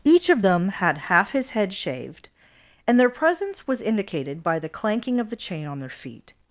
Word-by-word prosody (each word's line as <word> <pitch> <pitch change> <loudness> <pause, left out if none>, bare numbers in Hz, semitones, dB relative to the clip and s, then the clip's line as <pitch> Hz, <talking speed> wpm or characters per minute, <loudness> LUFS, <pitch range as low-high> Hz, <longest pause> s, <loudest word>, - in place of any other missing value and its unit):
Each 350 +4 +6
of 255 -12 +5
them 185 -1 +3
had 175 -6 0
half 175 +6 +3
his 270 0 -2
head 210 -5 -1
shaved, 205 - -7 0.6
and 240 +1 +5
their 250 0 +7
presence 350 +9 -1
was 260 -2 -2
indicated 165 -9 -4
by 165 -2 0
the 160 0 -8
clanking 225 +6 -2
of 235 -2 -4
the 235 - -7
chain 175 -8 -7
on 140 -1 -9
their 130 -1 -10
feet. 125 -3 -16
205 Hz, 205 wpm, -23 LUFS, 165-250 Hz, 0.6 s, their